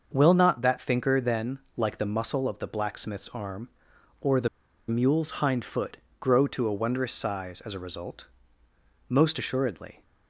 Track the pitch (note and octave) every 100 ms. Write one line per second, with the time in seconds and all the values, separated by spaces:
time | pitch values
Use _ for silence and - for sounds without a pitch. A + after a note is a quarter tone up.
0 | _ C3+ D3+ F3+ F3+ - B2+ B2+ - B2
1 | C3+ C3+ A#2+ A2+ A2+ C3+ _ - A2 -
2 | G#2 G#2+ A2+ C#3 C3 G2 G2 G#2+ G#2 -
3 | - G2+ - A#2 G2+ F#2+ A#2+ _ _ _
4 | _ _ C#3 C3 A#2 _ _ _ - A#2
5 | B2+ D#3 D#3 - C#3+ B2+ - B2+ G2 -
6 | _ _ C3 B2+ C#3+ - A2 G2+ A2+ B2+
7 | B2+ - A2 G2 F#2 F2+ A2+ F#2+ F2+ F2
8 | F#2 - - _ _ _ _ _ _ _
9 | _ B2 D#3+ - - C3 C3 F2 F2 -
10 | _ _